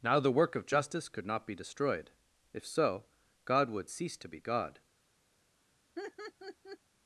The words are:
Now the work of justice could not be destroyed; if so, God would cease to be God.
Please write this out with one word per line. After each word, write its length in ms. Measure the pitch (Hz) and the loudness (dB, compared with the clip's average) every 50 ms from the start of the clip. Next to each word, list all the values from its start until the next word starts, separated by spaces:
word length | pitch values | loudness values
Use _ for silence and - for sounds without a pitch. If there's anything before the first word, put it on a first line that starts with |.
| - | 4
Now 160 | 117 131 147 | 4 4 6
the 120 | 135 139 | 6 6
work 240 | 120 135 170 165 - | 6 6 4 4 2
of 100 | 120 95 | -6 -2
justice 440 | - 135 147 139 - - 170 - - | 2 2 2 2 2 -6 -6 -6 -6
could 180 | - 110 101 | -10 -8 -4
not 180 | 101 110 110 - | -2 -4 -2 -2
be 80 | - 101 | -6 -8
destroyed; 560 | 87 90 - - - 143 139 104 80 76 - _ _ _ _ _ _ _ _ - | -8 -10 -14 -4 0 0 0 0 0 -4 -10 _ _ _ _ _ _ _ _ -12
if 120 | 107 - | -10 -10
so, 400 | - - - 156 117 92 101 - _ _ _ _ _ _ _ _ | -2 0 2 2 2 2 -2 -8 _ _ _ _ _ _ _ _
God 240 | - 127 139 143 120 | 2 4 4 4 4
would 220 | 107 98 87 - | 0 -6 -6 -6
cease 260 | - - 175 170 - | -8 -6 -6 -6 -8
to 140 | - - 87 | -10 -14 -16
be 100 | 80 76 | -16 -10
God. 400 | _ 113 117 120 92 76 71 - _ _ _ _ _ _ _ _ _ _ _ _ _ _ _ _ _ _ _ _ _ _ _ 339 403 - _ - 415 415 _ _ 381 381 359 _ _ 392 359 _ _ _ _ _ _ | _ -2 -2 -2 -2 -4 -8 -16 _ _ _ _ _ _ _ _ _ _ _ _ _ _ _ _ _ _ _ _ _ _ _ -10 -10 -10 _ -12 -14 -14 _ _ -16 -16 -16 _ _ -18 -18 _ _ _ _ _ _